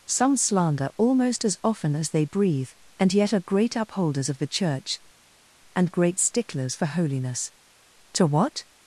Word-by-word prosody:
Some 260 +3 +3
slander 170 - +2
almost 250 +1 +2
as 190 -5 0
often 210 -9 0
as 155 0 -2
they 155 -2 +1
breathe, 150 -6 -1 0.3
and 190 -1 +4
yet 205 +1 +3
are 210 - +4
great 200 +6 0
upholders 170 - -2
of 145 - -4
the 150 - -3
church, 145 -5 -2 0.8
and 180 -2 +2
great 175 0 +1
sticklers 140 - 0
for - - -2
holiness. 135 -8 -3 0.6
To 190 - +4
what 150 - 0
180 Hz, 155 wpm, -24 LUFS, 145-210 Hz, 0.8 s, and